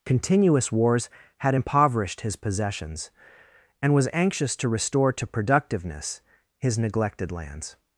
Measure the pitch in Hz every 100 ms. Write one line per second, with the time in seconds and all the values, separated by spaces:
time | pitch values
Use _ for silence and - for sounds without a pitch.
0 | - 127 - 190 190 143 - 110 117 120
1 | - - - _ 139 135 - 143 147 117
2 | 95 - 113 - 110 98 104 98 78 78
3 | - _ - - _ _ _ _ 143 143
4 | 127 160 185 - 135 - 127 110 - 139
5 | 135 - 117 113 104 143 - 104 87 73
6 | - - _ _ _ _ 131 110 113 110
7 | 107 - 90 87 76 76 - - _